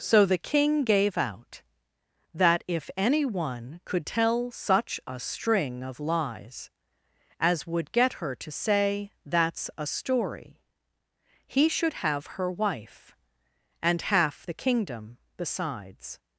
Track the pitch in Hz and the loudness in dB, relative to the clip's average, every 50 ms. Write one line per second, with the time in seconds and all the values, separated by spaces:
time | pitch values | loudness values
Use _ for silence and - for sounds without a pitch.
0 | - - - 214 202 170 185 170 - - - 294 294 294 302 302 269 - 208 196 | 2 6 6 6 8 6 4 0 0 0 2 2 4 4 2 2 2 2 2 2
1 | 202 208 - 175 139 113 95 113 123 _ - - _ _ _ _ _ _ _ _ | 2 2 0 0 -2 -2 -4 -8 -14 _ -20 -20 _ _ _ _ _ _ _ _
2 | _ _ _ _ _ _ - 160 190 170 170 175 - - 175 160 - - - - | _ _ _ _ _ _ 0 4 4 4 4 4 0 -2 -2 -2 -2 -4 -2 0
3 | 190 240 285 311 294 262 202 185 165 139 123 120 117 123 156 180 _ - - 180 | 2 2 2 2 2 0 0 0 -2 -2 -2 -4 -8 -10 -12 -14 _ -2 -2 -2
4 | 151 - - 226 226 226 233 240 240 247 - - - - 190 202 - - - - | -2 -2 0 2 2 2 2 0 -2 -4 -8 -8 2 2 2 2 2 -2 -10 -10
5 | _ - 131 123 - - - - - 226 226 202 151 127 123 123 127 131 127 - | _ -8 -8 -8 -8 -8 -10 -4 0 2 2 2 2 -2 -4 -6 -6 -8 -6 -4
6 | 147 156 170 170 151 127 113 101 98 117 - - - - _ _ _ _ _ _ | -2 0 0 0 0 -2 -4 -8 -12 -14 -14 -16 -16 -16 _ _ _ _ _ _
7 | _ _ _ _ _ _ _ _ 151 175 180 160 - 170 165 170 160 _ - 233 | _ _ _ _ _ _ _ _ 2 2 2 2 -2 -2 -2 -2 -2 _ 2 2
8 | 247 262 - - 175 143 127 _ - 156 - - - 220 208 202 202 202 202 202 | 2 2 0 -4 -6 -6 -6 _ -8 -10 -10 -4 0 2 2 4 4 2 0 -2
9 | 208 202 _ _ _ 147 151 170 165 165 - - - - _ - 151 - - - | -6 -10 _ _ _ 0 2 2 2 2 -2 -6 -12 -10 _ -6 -6 -6 -6 -6
10 | - - 254 247 214 151 107 80 - - - _ _ _ _ _ _ _ _ _ | -2 0 0 0 0 -2 -4 -8 -12 -18 -20 _ _ _ _ _ _ _ _ _
11 | _ _ _ _ _ _ _ _ _ _ - 269 294 320 - - - 320 - - | _ _ _ _ _ _ _ _ _ _ 2 4 4 4 2 0 -2 -2 -2 0
12 | - 160 147 143 - - - - 185 180 180 170 214 202 151 113 107 - - - | 0 0 0 0 -4 -8 -4 -2 -2 -2 0 0 0 0 -2 -4 -8 -14 -20 -20
13 | _ - _ _ _ _ _ _ _ _ _ _ _ _ _ _ - 170 175 170 | _ -20 _ _ _ _ _ _ _ _ _ _ _ _ _ _ 2 2 2 2
14 | - - 208 185 160 147 - - - - 165 - - 262 247 240 208 - 127 113 | 0 2 2 2 2 2 -2 -8 -10 -10 -10 -2 0 2 2 2 0 -2 -4 -8
15 | 107 110 120 _ _ _ _ - 175 - - - 175 151 131 107 98 95 95 _ | -8 -12 -16 _ _ _ _ -6 -6 -6 -4 -4 -4 -4 -4 -6 -10 -12 -16 _
16 | - - - _ _ _ _ | -16 -16 -16 _ _ _ _